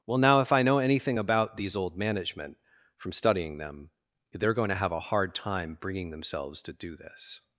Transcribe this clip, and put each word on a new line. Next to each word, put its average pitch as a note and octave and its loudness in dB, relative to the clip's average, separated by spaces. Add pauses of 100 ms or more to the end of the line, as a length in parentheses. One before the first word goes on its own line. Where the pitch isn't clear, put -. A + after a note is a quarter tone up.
"Well, A#2+ 0
now, C3+ 8
if B2+ 0
I C3 6
know C3+ 6
anything C3 2
about A2 2
these G2 -4
old F2+ -4
management F2+ -4 (380)
from - -10
studying E2+ 0
them, D2 -12 (420)
they're G#2+ 0
going G#2+ 0
to F#2+ 0
have F2+ 0
a E2 -4
hard G2 -2
time E2+ -6
bringing F#2+ -6
themselves D2+ -8
to - -10
do D#2+ -12
this. - -14 (200)